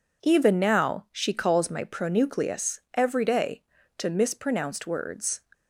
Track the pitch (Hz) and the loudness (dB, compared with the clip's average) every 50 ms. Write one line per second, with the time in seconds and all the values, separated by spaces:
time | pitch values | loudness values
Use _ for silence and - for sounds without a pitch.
0 | _ _ _ _ - 302 330 330 262 220 190 180 185 208 226 190 151 135 - 196 | _ _ _ _ 2 4 4 6 6 4 4 4 2 4 4 4 2 0 -2 -6
1 | - _ _ - - - 190 - - 185 170 175 170 - 165 151 - - - - | -10 _ _ -6 -4 -4 -4 0 2 2 2 2 2 0 -6 -8 -8 -10 -8 -6
2 | 185 165 175 208 269 277 - - 147 - - - - - - - _ _ - - | -4 0 2 2 2 2 0 -4 -2 -2 -4 -4 -6 -8 -8 -8 _ _ 0 0
3 | 254 247 254 254 226 220 240 226 - - - _ _ _ _ _ _ _ _ - | 0 2 2 0 0 2 0 0 0 -2 -6 _ _ _ _ _ _ _ _ -6
4 | - 175 170 185 226 240 - _ - 277 262 175 147 143 - - - 170 170 - | -4 -2 2 2 0 0 0 _ -4 -2 -2 -2 -2 -4 -6 -10 -6 -6 -6 -4
5 | - 80 87 - - - - - _ _ _ _ _ | -4 -8 -10 -6 -6 -6 -6 -6 _ _ _ _ _